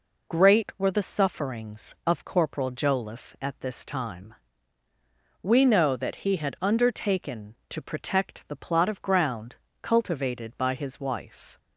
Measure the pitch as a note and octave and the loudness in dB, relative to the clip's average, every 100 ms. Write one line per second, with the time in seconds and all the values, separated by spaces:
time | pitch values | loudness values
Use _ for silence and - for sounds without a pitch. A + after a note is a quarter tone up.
0 | _ _ _ E3 G3 G#3+ G#3 - F#3+ G3 | _ _ _ 4 6 6 2 -2 0 0
1 | - - G3 - C3+ A#2 A2 G#2+ - - | -2 2 0 0 -6 -6 -10 -10 -12 -4
2 | - E3+ - F3+ D#3+ - C3 B2 C#3+ C3 | -2 0 0 0 0 0 -4 0 0 0
3 | G#2+ A#2 - - C3+ - C3 - - C#3 | -2 -10 -14 -8 -8 -4 -6 -6 -6 -6
4 | A#2+ F2+ G#2+ A2 _ _ _ _ _ _ | -6 -8 -14 -20 _ _ _ _ _ _
5 | _ _ _ _ F3+ B3 C4+ G#3 D3+ B2+ | _ _ _ _ 2 4 6 4 4 0
6 | A#2+ - G3 F#3 D3 - G3 A3 B3 - | -4 -4 -2 0 -2 -2 0 2 2 2
7 | G#3 F#3+ - A2+ G#2 - _ - - D3 | -2 -2 -2 -10 -12 -18 _ -10 -6 -6
8 | - F#3+ - - _ - - E3 F#3 G3+ | 0 0 0 -12 _ -12 0 2 2 -2
9 | - F#3 D3 A2+ A#2 - _ _ - A#3 | 0 2 2 -2 -8 -16 _ _ 0 0
10 | A3+ C#3+ C3+ B2 A2+ - B2+ B2 C#3 - | 2 -4 -2 -4 -10 -2 -2 -2 -6 -6
11 | C3+ A2 - - - - _ | -4 -4 -6 -20 -20 -20 _